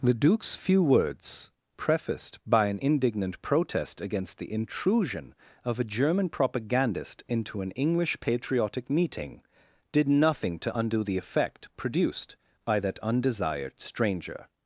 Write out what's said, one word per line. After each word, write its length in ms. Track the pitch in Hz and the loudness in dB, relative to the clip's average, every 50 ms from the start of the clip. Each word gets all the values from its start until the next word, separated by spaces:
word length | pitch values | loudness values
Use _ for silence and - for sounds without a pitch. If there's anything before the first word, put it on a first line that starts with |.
| - | 4
The 120 | 123 123 | 2 2
Duke's 400 | 110 131 156 214 226 - - - | 4 4 4 4 4 0 -6 -8
few 260 | - - - 185 190 | -4 2 4 4 6
words, 680 | 180 143 131 104 82 73 69 - - - - - - - _ _ _ _ _ | 6 6 6 6 4 2 -4 -6 -10 -10 -10 -10 -14 -18 _ _ _ _ _
prefaced 640 | - - - 156 160 - - 76 - - - - - _ | -4 0 0 0 0 0 -6 -6 -6 -8 -16 -16 -16 _
by 220 | 113 117 113 107 | 4 4 4 4
an 140 | 101 101 98 | 4 0 0
indignant 640 | - 139 151 139 131 120 107 107 98 92 90 - | 2 2 2 4 2 0 0 0 -2 -2 -4 -8
protest 580 | - - 139 160 175 - - 92 76 - - - | -2 0 0 0 0 0 -2 -4 -2 -4 -8 -8
against 380 | 98 101 104 95 92 - - - | -6 -4 -4 -4 -4 -6 -10 -12
the 140 | 87 - | -10 -6
intrusion 840 | 110 110 110 - - - - 185 220 240 190 127 98 85 69 65 - _ - - _ _ _ | -4 -4 -4 -6 -8 -2 0 2 2 2 0 0 -4 -8 -10 -12 -20 _ -20 -20 _ _ _
of 160 | 123 117 113 | -4 -2 -2
a 40 | 120 | -4
German 440 | 107 101 110 135 151 175 196 190 175 | -4 0 0 2 2 2 2 0 -2
propagandist 960 | - - 139 127 - 123 110 104 123 127 135 120 92 82 71 - - - - | 0 0 -2 0 0 -6 -4 0 0 2 2 0 -2 -4 -6 -8 -12 -16 -6
into 360 | - 120 117 107 - - 104 | -2 -2 -2 -2 -4 -6 -4
an 100 | 95 95 | -6 -4
English 480 | - - 139 160 170 170 170 - - - | -4 -2 0 0 0 0 0 -2 -4 -2
patriotic 680 | - - 117 120 - - 135 123 110 104 - 127 120 - | 0 0 0 0 -2 -2 0 0 0 0 -4 -8 -4 -2
meeting, 540 | 135 165 180 143 - - 76 69 58 - _ _ _ _ _ _ _ _ _ _ | 0 0 0 0 -2 -8 -8 -8 -12 -18 _ _ _ _ _ _ _ _ _ _
did 160 | - 147 151 | 2 2 4
nothing 540 | 139 143 143 151 160 151 - - 92 85 80 | 4 4 4 4 4 2 0 -2 -4 -4 -2
to 180 | - 117 - | -4 -2 -2
undo 260 | 117 113 113 113 110 107 | 0 0 0 0 0 0
the 140 | 101 95 | 0 -2
effect 580 | 92 - - - 156 123 - _ - - - _ | -2 -4 0 0 0 0 0 _ -14 -20 -20 _
produced 600 | - - 123 117 165 190 104 - - - - - _ _ _ _ _ _ | -6 -6 -2 0 0 0 0 -2 -6 -12 -12 -16 _ _ _ _ _ _
by 160 | - 107 104 | 0 0 2
that 200 | 95 95 - - | 2 -2 -4 -2
undesired 800 | - 110 117 127 123 135 113 101 95 80 78 71 69 67 _ _ | -2 0 0 2 2 0 0 0 -2 -2 -2 -4 -6 -8 _ _
stranger. 680 | - - - - 117 104 95 87 80 - 73 - - _ _ _ _ | -14 -12 -2 0 0 0 0 -2 -6 -10 -12 -12 -14 _ _ _ _